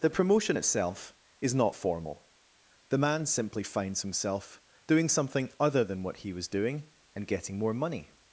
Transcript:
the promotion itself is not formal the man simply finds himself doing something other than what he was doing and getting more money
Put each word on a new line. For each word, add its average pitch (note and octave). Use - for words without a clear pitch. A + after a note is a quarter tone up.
the D#3
promotion F#3+
itself -
is C3
not A#2
formal E2
the C3+
man D3+
simply A2
finds G2
himself G2
doing D#3+
something C3+
other C#3
than F#2+
what F#2
he G2
was F2+
doing C3
and G2+
getting G2
more A2
money B2+